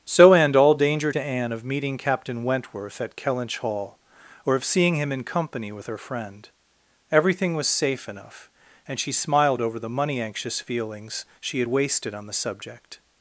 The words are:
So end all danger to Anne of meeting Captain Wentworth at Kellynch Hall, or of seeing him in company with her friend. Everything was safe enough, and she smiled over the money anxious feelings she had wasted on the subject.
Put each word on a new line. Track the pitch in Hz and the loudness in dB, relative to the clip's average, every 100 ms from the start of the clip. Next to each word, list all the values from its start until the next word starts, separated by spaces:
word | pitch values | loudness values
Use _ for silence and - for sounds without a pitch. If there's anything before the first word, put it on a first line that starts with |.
So | - - 180 | 0 10 10
end | 180 151 | 10 6
all | 135 147 | 6 6
danger | 147 143 151 151 | 6 2 2 -2
to | 147 | -2
Anne | 139 127 120 | -4 -2 -2
of | 113 | -4
meeting | 123 139 139 135 | -6 -4 -4 -4
Captain | 143 131 - 120 | -2 -2 -2 -4
Wentworth | 120 131 123 101 101 - | -2 -2 -4 -12 -10 -8
at | 113 - | -10 -4
Kellynch | 143 127 117 - | -4 -4 -4 -4
Hall, | 120 104 98 _ _ - - - | -4 -4 -6 _ _ -20 -20 -6
or | - | 0
of | 131 | 0
seeing | - 190 175 | 0 2 2
him | 160 143 | 2 -2
in | 135 | -6
company | 120 180 156 123 104 | -4 -4 -4 -8 -10
with | 104 101 | -10 -10
her | 110 | -10
friend. | - 123 107 101 - _ _ _ _ _ _ | -8 -8 -8 -14 -20 _ _ _ _ _ _
Everything | 156 175 185 180 | 2 2 0 -2
was | 160 143 | -2 -2
safe | - 143 131 - | 0 -2 -2 -8
enough, | 101 107 - - _ _ _ - | -14 -16 -20 -20 _ _ _ -10
and | 131 | -8
she | - | -4
smiled | 127 - 147 147 123 | -4 0 4 4 2
over | 117 113 | -2 -4
the | 117 | -6
money | 127 147 131 | -4 -2 -2
anxious | 110 101 123 - | -6 -6 -6 -8
feelings | - 120 110 107 107 - - _ | -4 -4 -4 -8 -12 -12 -12 _
she | - 139 | -6 -4
had | 120 | 0
wasted | 131 139 - 113 | 0 0 -2 -4
on | 104 104 | -10 -8
the | |
subject. | 104 120 101 113 120 _ - _ _ | -6 -6 -8 -14 -18 _ -20 _ _